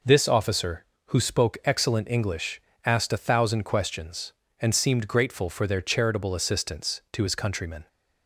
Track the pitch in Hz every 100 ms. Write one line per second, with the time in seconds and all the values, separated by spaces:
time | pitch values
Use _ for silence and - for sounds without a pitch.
0 | 123 143 - 120 107 104 90 82 _ _
1 | _ 131 - - 113 - - 139 - 113
2 | 107 120 104 82 - - _ _ - 117
3 | - 107 - 120 113 110 98 107 92 -
4 | 80 85 - _ _ _ 117 - 135 123
5 | 107 120 131 - 87 - 101 98 - -
6 | 113 107 98 90 - 101 - 76 - -
7 | _ - 98 - 107 - 87 80 - _
8 | _ _